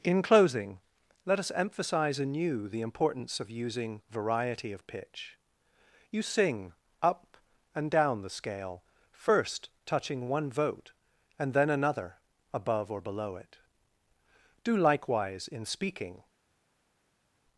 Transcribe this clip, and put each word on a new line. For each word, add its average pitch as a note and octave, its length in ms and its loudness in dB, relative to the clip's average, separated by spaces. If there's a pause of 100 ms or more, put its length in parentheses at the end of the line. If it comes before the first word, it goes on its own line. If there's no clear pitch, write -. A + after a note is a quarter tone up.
In F#3 200 4
closing, B2+ 560 6 (480)
let F#3+ 120 2
us - 140 -6
emphasize E3+ 640 -2
anew C#3 500 -2
the A2 140 -4
importance A#2+ 580 -2
of G#2+ 120 -8
using A2+ 580 -6
variety A2+ 640 -2
of G2 160 -12
pitch. - 480 -12 (760)
You G#3+ 140 -4
sing A2 500 2 (300)
up - 340 0 (380)
and D3+ 160 -2
down C#3+ 320 2
the F#2+ 60 -8
scale, G2 520 -8 (320)
first - 560 0 (160)
touching C3 420 -2
one C#3+ 240 -2
vote C#3+ 380 -2 (480)
and C#3 160 -2
then C#3+ 160 6
another C#3 460 0 (400)
above G#2+ 380 -2
or G2+ 80 -6
below G2+ 340 -6
it. - 220 -18 (1040)
Do A#3 140 2
likewise A#2 760 2
in A2+ 140 -8
speaking. F#2+ 580 -8 (1400)